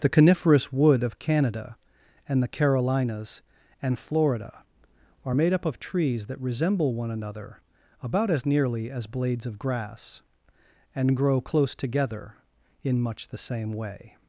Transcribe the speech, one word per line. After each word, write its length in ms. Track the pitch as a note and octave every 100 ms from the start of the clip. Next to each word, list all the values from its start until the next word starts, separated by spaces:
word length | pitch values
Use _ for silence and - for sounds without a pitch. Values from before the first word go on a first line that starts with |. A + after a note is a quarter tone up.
The 80 | E3
coniferous 600 | - D#3 F#3 E3+ D3 -
wood 320 | C3 D3+ C3
of 160 | A#2 -
Canada, 580 | - D#3 C3 G#2+ A2 A2+ _ _ _ _ -
and 140 | C3+
the 60 | B2
Carolinas, 920 | - D3 C3 B2+ C3+ B2 G#2+ G#2+ - _ _ _ _
and 160 | C3 B2
Florida, 640 | - D#3 D3+ A#2 G#2+ - _ _ _ _ _ _
are 120 | C3
made 180 | B2+ E3
up 140 | F3+
of 120 | E3+ C3
trees 500 | - F3+ D3+ A#2 G#2
that 120 | C3
resemble 540 | B2+ A#2+ E3 G3 C#3+
one 180 | A#2 A#2
another 480 | A2+ G#2+ G#2 G2+ - _ _ _ _
about 280 | B2 F3+ A3
as 160 | D3
nearly 440 | C#3+ C#3+ C3 A#2 A2+
as 180 | C3 G#2+
blades 380 | B2+ B2+ A#2+
of 140 | A#2+ G#2+
grass, 640 | C3+ B2 G#2 G#2+ - - _ _ _ _ _ _ _
and 220 | C3 C3 C3
grow 240 | C#3 C3
close 340 | - D#3 C#3
together 600 | - B2+ C3+ C3+ A2 - - _ _ _ _
in 200 | C#3 B2
much 260 | A#2+ A2+ -
the 100 | -
same 360 | - A#2+ A2
way. 400 | A2 A2 F#2+ G#2+ _